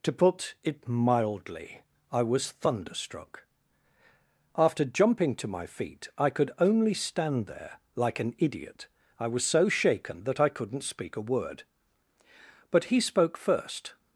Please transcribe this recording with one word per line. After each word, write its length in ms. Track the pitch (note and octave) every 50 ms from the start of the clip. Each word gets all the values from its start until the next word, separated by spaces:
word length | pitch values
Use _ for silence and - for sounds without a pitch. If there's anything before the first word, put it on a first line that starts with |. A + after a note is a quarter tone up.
| -
"To 80 | E3
put 440 | B2+ - F3+ F#3 F3+ - - - - _ -
it 240 | D#3+ D3 - _
mildly, 920 | - A#2+ A#2+ A#2+ B2 B2 A#2+ A2+ G#2+ G#2 F#2+ - - E2+ D#2+ D#2+ - - - _ _ _ _ _ _
I 120 | - A#2+ B2
was 280 | A2+ B2 C#3 - -
thunderstruck. 960 | - _ - E3 B2+ G#2 E2+ - - - - - - E2 - _ - - _ _ _ _ _ _ _ _ _ _ _ _ _ _ _ _ _ _ _ _ _ _ _
After 280 | - D#3+ D#3 - - D3+
jumping 520 | B2 - - G3 A#3 A#3+ - F3+ C#3+ G#2+
to 120 | - -
my 200 | A2 F#2+ F2+ F2
feet, 420 | - - - G#2+ D2+ - _ - - _
I 120 | - C#3+ C#3+
could 220 | - - C#3+ C3 -
only 360 | - F3 G3 A3 A3+ A3 A3 G3
stand 520 | - - - _ - D#3+ D#3 C#3 B2 G#2
there 340 | E2+ C#2 - D2+ - - _ _ _ _
like 240 | - A#2+ A#2 - -
an 140 | A2+ A#2 - _
idiot. 480 | F3 D3 - D#2+ C#2+ - - - - _ _ _ _ _ _ _
I 80 | A#2
was 180 | A#2 A#2+ B2 -
so 240 | - - D#3 F#3 G#3+
shaken 540 | - - - F#3 A#2 - - - - E2+ G#2
that 160 | C3 C3 -
I 100 | D3 C#3+
couldn't 320 | - - A#2 G2+ A#2 C#3
speak 340 | - - - - F#2+ E2+ -
a 60 | -
word. 420 | G#2+ A2+ C3 A#2+ F2 C#2+ D2 - - _ _ _ _ _ _ _ _ _ _ _ _ _ - - - - - _ _ _
But 140 | - E3+ -
he 140 | - B3 B3+
spoke 380 | - - _ G3 E3+ E3 -
first. 560 | - - - E3 G2 - - - - - - - _ _ _ _